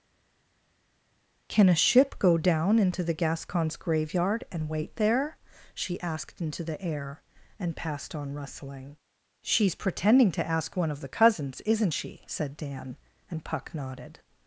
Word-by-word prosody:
'Can 205 -3 +6
a 180 - +7
ship 260 - +5
go 175 -3 +5
down 175 +6 +3
into 180 -3 +2
the 165 0 0
Gascons' 160 0 -1
Graveyard 175 +7 -1
and 160 -3 -4
wait 155 0 -5
there?' 245 +8 +1 0.4
she 180 0 -4
asked 165 -1 -6
into 165 0 -4
the 160 0 -6
air, 150 -5 -5 0.4
and 170 -4 -3
passed 150 -1 -6
on 145 -2 -5
rustling. 140 -1 -10 0.5
'She's 200 -6 +3
pretending 210 +3 +4
to - - -2
ask 160 +1 -2
one 170 -4 0
of 145 -1 -6
the - - -8
cousins, 170 - +3
isn't 220 -3 +2
she?' 155 - -5
said 145 -1 -4
Dan, 135 -3 -8 0.3
and 160 -2 -6
Puck - - -6
nodded. 130 -3 -8
165 Hz, 150 wpm, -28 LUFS, 150-190 Hz, 0.5 s, a